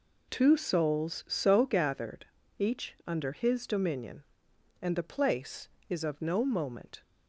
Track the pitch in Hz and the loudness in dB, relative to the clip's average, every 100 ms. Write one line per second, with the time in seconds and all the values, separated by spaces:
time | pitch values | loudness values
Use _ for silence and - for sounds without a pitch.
0 | _ _ _ - 262 302 - 175 160 151 | _ _ _ 4 6 6 4 2 2 2
1 | 160 - - - 196 202 262 190 147 139 | -2 -8 -8 0 4 4 4 2 0 -2
2 | 117 - - _ _ _ 208 247 - - | -8 -10 -20 _ _ _ -2 -2 -8 -12
3 | - 165 139 143 233 247 - 202 185 135 | -6 -4 -4 -2 0 0 -2 -2 0 -2
4 | 117 143 _ _ _ _ _ _ 180 175 | -6 -14 _ _ _ _ _ _ -4 -2
5 | 165 - 277 127 139 - - _ _ 170 | -4 0 0 0 -4 -16 -18 _ _ -4
6 | 156 139 160 185 269 208 143 120 - - | -4 -4 -2 0 0 0 -2 -6 -14 -20
7 | _ _ | _ _